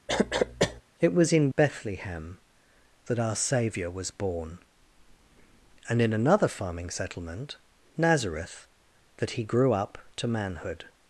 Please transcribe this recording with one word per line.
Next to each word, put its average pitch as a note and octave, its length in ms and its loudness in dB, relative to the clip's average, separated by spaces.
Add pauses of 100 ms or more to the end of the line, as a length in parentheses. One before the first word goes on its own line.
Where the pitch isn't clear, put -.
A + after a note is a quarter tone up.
(1000)
It E3+ 140 4
was E3+ 180 4
in D3+ 220 6
Bethlehem, F#2 840 -2 (680)
that A#2 120 0
our A2+ 160 0
Saviour A2 540 0
was F2+ 220 -8
born, E2+ 480 -4 (1300)
and A#2+ 120 2
in A2+ 120 4
another D3 340 4
farming F2 440 -6
settlement, F#2 680 -8 (400)
Nazareth, A#2+ 680 0 (500)
that - 140 -4
He A#2 120 -6
grew A#2+ 300 2
up G2+ 240 -2 (200)
to - 100 -6
manhood. F#2+ 580 -4 (240)